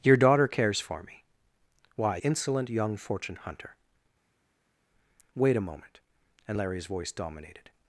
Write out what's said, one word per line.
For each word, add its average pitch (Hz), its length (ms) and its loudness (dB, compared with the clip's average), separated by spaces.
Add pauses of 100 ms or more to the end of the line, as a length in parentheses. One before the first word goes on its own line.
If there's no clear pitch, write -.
Your 135 140 8
daughter 135 300 6
cares 107 320 0
for 80 240 -10
me," - 220 -20 (680)
"Why, 107 260 0
insolent 135 500 -2
young 110 260 -2
fortune 98 380 -6
hunter!" - 420 -14 (1600)
"Wait 131 220 4
a 107 60 0
moment!" 80 380 -12 (460)
and 104 120 -4
Larry's 92 320 -4
voice 90 240 -6
dominated. 78 580 -12 (180)